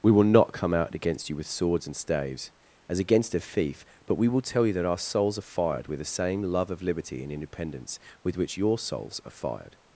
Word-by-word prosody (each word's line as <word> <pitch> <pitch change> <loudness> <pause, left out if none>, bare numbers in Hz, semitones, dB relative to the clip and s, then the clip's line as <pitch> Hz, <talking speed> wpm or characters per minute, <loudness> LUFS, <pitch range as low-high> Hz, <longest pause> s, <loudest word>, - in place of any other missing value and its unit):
We 110 - +8
will 105 -1 +9
not 110 +2 +8
come 90 -2 -1
out 85 0 +1
against - - -2
you 75 - -4
with 75 +1 -7
swords 85 -2 0
and 75 - -9
staves, 65 -2 -3 0.4
as 90 +1 -1
against 110 +3 +4
a - - +2
thief; 70 - -3 0.2
but - - +1
we 115 +3 +4
will 130 +2 +3
tell 120 -2 +2
you 105 - +2
that 90 -1 0
our 90 -1 +1
souls 100 +3 +1
are - - -5
fired - - -2
with 75 -1 -6
the 75 - -7
same 95 +5 -1
love 90 0 0
of 90 - -6
liberty 85 -7 -4
and 70 - -9
independence 75 -3 -8 0.2
with - - -2
which - - -2
your 110 +4 +2
souls 110 -1 -5
are - - -14
fired. - - -8
90 Hz, 235 wpm, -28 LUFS, 75-105 Hz, 0.4 s, will